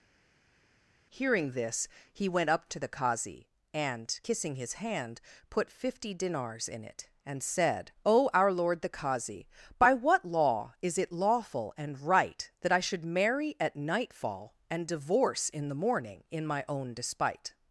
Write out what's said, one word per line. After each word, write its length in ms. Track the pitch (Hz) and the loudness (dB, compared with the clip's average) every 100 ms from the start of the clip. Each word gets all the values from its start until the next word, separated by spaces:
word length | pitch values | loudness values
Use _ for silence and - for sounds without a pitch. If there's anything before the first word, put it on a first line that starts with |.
| _ _ _ _ _ _ _ _ _ _ _ | _ _ _ _ _ _ _ _ _ _ _
Hearing 420 | - 262 220 143 | -4 2 2 2
this 360 | 123 117 - - - - | -2 -2 -4 -6 -10 -20
he 160 | - 196 | -4 0
went 220 | 175 160 | 2 2
up 180 | 165 _ | 2 _
to 100 | 151 | -8
the 80 | 143 | -8
Kazi; 640 | - 127 117 104 - - _ _ | -2 0 0 -6 -12 -20 _ _
and, 460 | 156 147 120 113 - | -4 -2 -4 -6 -8
kissing 340 | - 226 165 131 | -4 -4 -4 -6
his 180 | 123 | -8
hand, 460 | - 226 185 117 117 - - _ | -6 -4 -4 -6 -12 -18 -20 _
put 220 | - - | -2 -2
fifty 420 | - 254 - 220 | -4 -6 -4 -10
dinars 540 | 180 185 156 120 110 - | -4 -2 -2 -4 -8 -8
in 160 | 117 | -8
it 280 | 110 - - _ | -10 -16 -20 _
and 200 | 135 139 | -10 -8
said, 480 | - - 165 104 - _ | -4 2 2 0 -6 _
"O 240 | 202 226 277 | 4 4 6
our 180 | 185 196 | 4 4
lord 300 | 180 175 175 | 4 0 0
the 80 | 185 | -4
Kazi, 580 | - 143 127 - 98 - - - - | -4 -2 -2 -4 -12 -16 -20 -20 4
by 140 | 247 | 6
what 320 | 262 262 370 | 6 4 4
law 500 | 175 165 143 110 117 _ | 4 4 4 4 -4 _
is 160 | 180 170 | -2 0
it 140 | 175 | -2
lawful 600 | 170 196 240 202 127 104 - | 0 2 2 0 -6 -6 -8
and 240 | 147 135 | -8 -6
right 500 | 147 185 104 - - _ | 4 4 4 -4 -16 _
that 140 | 175 | 2
I 80 | 180 | 2
should 240 | 180 185 | 2 -6
marry 500 | 165 175 208 277 302 - | -2 2 2 2 -4 -2
at 200 | 160 143 | -4 -2
nightfall 800 | 147 190 254 - 117 95 107 _ _ | -2 -2 -4 -6 -6 -6 -14 _ _
and 160 | 165 | -6
divorce 640 | 170 165 139 226 220 - - | -4 -6 2 4 4 0 -6
in 200 | 151 143 | -4 -4
the 100 | 139 | -2
morning 460 | 208 220 113 92 _ | 0 0 -4 -12 _
in 160 | 160 | -6
my 200 | 156 143 - | -4 -4 -4
own 260 | 143 131 | -6 -6
despite?" 600 | 117 - - 135 - - _ _ | -8 -8 -2 -2 -2 -14 _ _